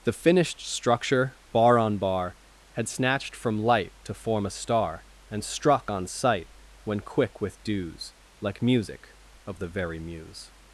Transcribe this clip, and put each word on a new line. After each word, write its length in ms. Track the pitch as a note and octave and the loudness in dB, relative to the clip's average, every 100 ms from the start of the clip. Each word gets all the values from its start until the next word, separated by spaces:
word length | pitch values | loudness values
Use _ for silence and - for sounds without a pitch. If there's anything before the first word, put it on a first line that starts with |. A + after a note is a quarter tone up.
The 100 | - | -2
finished 540 | - E3 F3+ E3 - - | 2 4 6 2 -4 -8
structure, 680 | - B2 A#2+ - C3 C3 - - | -4 0 0 2 0 0 -6 -2
bar 260 | A#2 A#2+ A#2+ | 4 6 6
on 220 | A2 G2+ | 4 0
bar, 360 | F#2+ F#2 F2+ - - - - | 0 0 -4 -8 -20 -20 -12
Had 180 | - A#2 | -8 -6
snatched 460 | - B2+ C3+ - | -2 0 0 -4
from 260 | - A#2+ G#2+ | -6 -4 0
light 320 | A2+ A#2 F2+ - | 4 2 2 -10
to 100 | - | -12
form 320 | G#2 A2+ A2 G2 | -8 -2 -2 -2
a 100 | - | -6
star, 480 | - A#2 F2+ E2 - - - | -2 0 0 -6 -16 -20 -10
And 140 | G#2+ | -8
struck 480 | - - D3+ C3+ - | -8 -2 2 2 0
on 160 | G2+ F2+ | -6 -6
sight, 420 | - B2+ G2+ D#2+ - - - | 0 0 0 -4 -20 -20 -14
when 160 | - G#2 | -6 -6
quick 420 | - - A#2 - | -2 0 0 -2
with 200 | F#2+ - | -8 -6
dews, 500 | - G2+ E2+ - - - - - | -6 -4 -6 -10 -16 -18 -20 -8
Like 220 | G2+ - | -8 -2
music 540 | A#2+ B2+ G2 - - - - - - | 2 2 0 -10 -20 -20 -20 -18 -14
of 120 | F2 | -10
the 100 | A2 | -6
very 320 | F#2 F2 D#2+ | -4 -4 -6
Muse. 520 | E2 E2 D#2+ D#2 - - - | -10 -12 -14 -18 -20 -20 -20